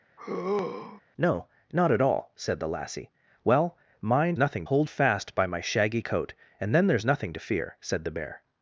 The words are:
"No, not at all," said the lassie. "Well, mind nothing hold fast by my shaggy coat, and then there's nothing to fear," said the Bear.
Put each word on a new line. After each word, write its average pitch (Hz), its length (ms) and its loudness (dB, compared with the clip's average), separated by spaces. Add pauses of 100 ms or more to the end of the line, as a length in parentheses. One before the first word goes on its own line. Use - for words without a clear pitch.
(1160)
"No, 139 300 0 (260)
not 165 180 2
at 107 100 4
all," 110 340 2
said 87 240 -4
the 80 80 -4
lassie. 76 440 -8 (320)
"Well, 151 340 2 (240)
mind 143 380 2
nothing 113 280 0
hold 143 260 2
fast 120 460 0
by 95 120 2
my 87 140 -4
shaggy 110 400 0
coat, 85 320 -2 (280)
and 104 140 0
then 185 120 6
there's 113 180 2
nothing 113 280 0
to 80 60 -8
fear," - 420 -2
said 85 240 -4
the 80 60 -2
Bear. 78 320 -8 (180)